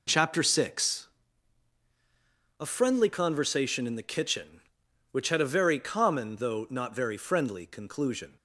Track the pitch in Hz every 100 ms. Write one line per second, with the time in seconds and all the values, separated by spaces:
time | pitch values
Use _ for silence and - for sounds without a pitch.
0 | - 156 160 165 143 - 110 - - -
1 | - _ _ _ _ _ _ _ _ _
2 | _ _ _ _ _ _ 151 - 254 254
3 | 214 - 170 147 143 143 131 - 120 113
4 | - - 156 - 78 82 _ _ _ _
5 | _ 131 - 160 139 170 175 143 - 208
6 | 226 143 107 110 120 110 113 127 120 113
7 | 120 104 - 180 135 95 87 - 104 -
8 | 143 117 - -